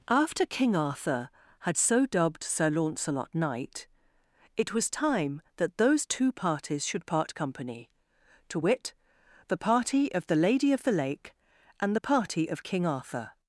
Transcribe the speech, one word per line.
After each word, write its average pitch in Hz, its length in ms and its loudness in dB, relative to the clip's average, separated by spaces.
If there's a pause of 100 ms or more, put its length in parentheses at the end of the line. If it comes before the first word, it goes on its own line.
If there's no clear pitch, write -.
After 302 380 2
King 240 300 2
Arthur 139 540 -2 (300)
had - 180 -2
so 254 280 4
dubbed 165 380 0
Sir - 260 0
Launcelot 156 680 -2
knight, 139 520 -4 (680)
it - 180 -2
was 226 160 0
time 165 520 0 (160)
that - 200 -2
those 285 280 4
two 254 260 0
parties 151 540 -2
should - 200 -6
part 156 300 0
company 127 540 -6 (580)
to - 120 -4
wit, 180 360 0 (540)
the 185 100 -2
party 247 560 2
of 180 140 -2
the 175 80 2
Lady 240 360 4
of 269 120 0
the 262 80 2
Lake 147 420 -2 (460)
and 202 160 0
the 214 60 0
party 202 480 0
of - 160 -6
King 180 220 -2
Arthur. 131 460 -4 (180)